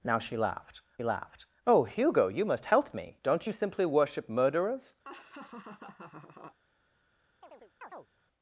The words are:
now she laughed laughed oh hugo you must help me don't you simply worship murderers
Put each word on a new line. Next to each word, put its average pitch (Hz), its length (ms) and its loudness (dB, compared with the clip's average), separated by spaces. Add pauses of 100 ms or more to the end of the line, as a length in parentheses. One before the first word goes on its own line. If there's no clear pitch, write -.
now 117 140 2
she 117 180 -6
laughed - 460 -4 (200)
laughed - 440 -6 (200)
oh 208 180 6
hugo 196 440 4
you 143 180 -2
must 151 180 -2
help - 300 2
me 87 280 -10
don't 160 260 0
you 220 80 -4
simply 190 340 -2
worship 147 420 0
murderers 160 640 0 (3500)